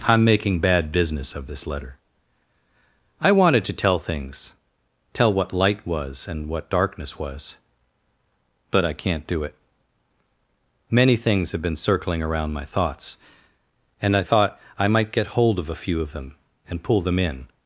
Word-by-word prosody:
"I'm 115 -1 +6
making 105 -5 +4
bad 85 -3 +3
business 75 -5 -1
of 70 -2 -9
this - - -9
letter. 70 -2 -8 1.2
I 195 - +6
wanted 170 - +6
to - - -3
tell 95 -3 +2
things, 70 -6 -8 0.6
tell 120 -3 +4
what 95 -2 -1
light 95 +3 +1
was 70 -6 -5
and 75 -2 -7
what 80 0 -6
darkness - - -1
was; 70 0 -7 1.1
but - - +3
I - - -1
can't 80 -4 -3
do 80 -3 -2
it. 75 - -8 1.3
Many 125 +1 +6
things 105 -7 0
have - - -3
been 85 -1 -3
circling 90 -1 0
around 80 -1 -3
my 70 - -7
thoughts - - -3 0.8
and 100 -1 +3
I 100 - +3
thought 105 +1 +3 0.2
I 100 - +2
might 110 0 +2
get 115 +1 -1
hold 115 -4 +4
of 85 - -4
a 80 - -5
few 85 0 -3
of 75 -2 -6
them 65 -5 -12 0.3
and 85 -1 -7
pull 110 -4 +2
them 90 +1 0
in. 70 -8 -2
90 Hz, 165 wpm, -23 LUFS, 75-105 Hz, 1.3 s, I'm